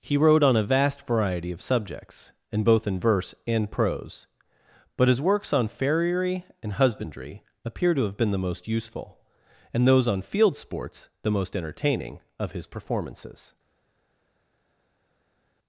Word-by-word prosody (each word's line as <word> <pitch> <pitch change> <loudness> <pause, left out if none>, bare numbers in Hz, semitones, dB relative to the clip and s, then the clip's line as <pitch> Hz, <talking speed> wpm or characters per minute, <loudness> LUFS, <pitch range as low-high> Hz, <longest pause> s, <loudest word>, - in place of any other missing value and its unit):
He 145 - 0
wrote 155 +1 +6
on 135 -4 +6
a 110 - +3
vast 140 +5 +1
variety 95 -8 -1
of 90 +1 -10
subjects, 115 -8 -4 0.2
and 105 0 -1
both 110 -2 +4
in 95 -2 -1
verse 100 -3 +1
and 115 -3 0
prose; - - -3 0.7
but 125 - +5
his 125 +1 +4
works 200 +5 +1
on 120 - +3
farriery 175 +9 0 0.2
and 105 -2 -5
husbandry 115 - -2 0.2
appear 175 +9 0
to 135 -6 +1
have 100 0 -6
been 115 -3 +1
the 95 -1 -2
most 90 +1 -5
useful, 115 0 -6 0.5
and 125 +2 +2
those 130 -1 +6
on 95 -5 0
field 200 - +3
sports - - -9
the 110 - -1
most 100 -2 -2
entertaining, 100 - -3 0.2
of - - -4
his - - -8
performances. - - -8
115 Hz, 150 wpm, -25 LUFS, 100-140 Hz, 0.7 s, wrote